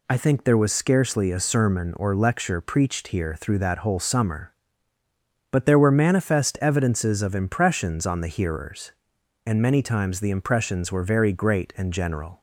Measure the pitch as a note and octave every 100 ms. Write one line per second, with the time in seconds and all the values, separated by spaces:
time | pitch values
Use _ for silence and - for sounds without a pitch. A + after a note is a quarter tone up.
0 | - B2+ D#3 C#3+ - A2+ G#2 - - C3
1 | B2 A2 F#2+ F2+ - A#2 G#2+ F#2 F2 -
2 | G2+ G2 A2+ A#2 - F2 - C#3+ C3+ -
3 | - F#2+ D#2+ D#2 - G2+ F#2+ F2 G#2+ F#2
4 | - B2+ G2+ D2+ - _ _ _ _ _
5 | _ _ _ _ _ C3 C3+ D3 C#3+ C#3
6 | E3 F#3+ - D3+ C3+ - D3 C#3+ B2+ A2+
7 | A2 G2+ G2+ G2+ F#2+ - F3+ - F2+ D#2+
8 | F#2 F2 E2 - F2+ D#2 - - - _
9 | _ _ _ _ - A2 A#2+ C#3 - A2
10 | F#2+ F#2 G#2 F#2+ - A#2+ - F#2 F2 F#2+
11 | F2+ A2 G#2+ F#2 G#2+ G2+ E2+ - F#2 F2+
12 | E2+ D#2 D#2+ F2+